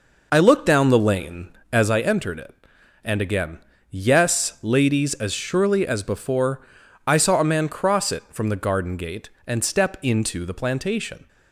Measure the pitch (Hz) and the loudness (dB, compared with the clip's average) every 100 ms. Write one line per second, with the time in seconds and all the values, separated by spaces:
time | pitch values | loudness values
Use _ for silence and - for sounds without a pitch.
0 | _ _ _ 151 196 285 - 143 139 123 | _ _ _ 6 6 6 4 4 6 4
1 | 107 95 76 87 92 - _ 117 107 110 | 4 0 -4 -14 -16 -20 _ 0 2 2
2 | 143 214 98 78 - _ _ _ _ _ | 0 -2 -4 -10 -14 _ _ _ _ _
3 | 113 104 92 98 80 82 _ _ _ 95 | -4 -4 -2 -2 -4 -10 _ _ _ -4
4 | 101 147 175 - - - 107 127 139 143 | 2 4 4 0 -4 -6 0 2 2 0
5 | 143 - 104 - - 180 202 202 - 110 | -2 -4 -6 -6 -4 0 2 0 0 -4
6 | 101 98 - 127 127 135 - - - _ | -4 -8 -2 -2 -2 -4 -14 -20 -20 _
7 | - 156 - 170 156 156 156 - 190 202 | 0 0 2 2 2 0 -2 -2 0 0
8 | - 82 _ - 107 101 104 95 90 90 | -2 -6 _ -4 -4 -2 0 -2 -2 -6
9 | 85 98 - _ - 117 - 196 190 - | -8 -10 -14 _ -6 -4 -2 0 0 -2
10 | 135 110 107 - 87 - 127 131 190 220 | 0 0 0 -6 -8 -6 -4 -4 -4 -6
11 | - - - _ _ | -8 -14 -20 _ _